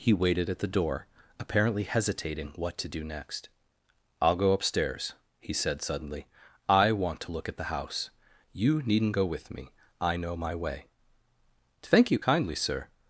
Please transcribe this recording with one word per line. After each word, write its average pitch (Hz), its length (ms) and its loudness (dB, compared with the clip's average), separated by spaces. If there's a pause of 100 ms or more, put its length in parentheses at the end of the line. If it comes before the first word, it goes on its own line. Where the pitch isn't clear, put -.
He 113 100 6
waited 87 360 2
at 92 80 -4
the 104 100 -2
door, 85 380 0 (340)
apparently 104 440 0
hesitating 78 760 -2
what 87 220 -4
to - 100 -8
do 80 160 -6
next. 76 460 -10 (720)
"I'll 87 160 4
go 95 160 4
upstairs," - 580 -2 (300)
he - 100 -10
said 76 300 -4
suddenly; 76 440 -6 (440)
"I 98 240 6
want 90 260 -2
to 85 140 -8
look 80 160 -6
at - 80 -10
the 80 80 -8
house. 73 440 -6 (440)
You 143 320 2
needn't 107 260 4
go 98 160 2
with 80 240 -6
me; - 200 -12 (300)
I 87 160 2
know 85 200 -4
my 85 180 -4
way." 80 320 -6 (960)
"Thank - 300 4
you 135 80 2
kindly, 131 380 0
sir!" - 320 -4 (220)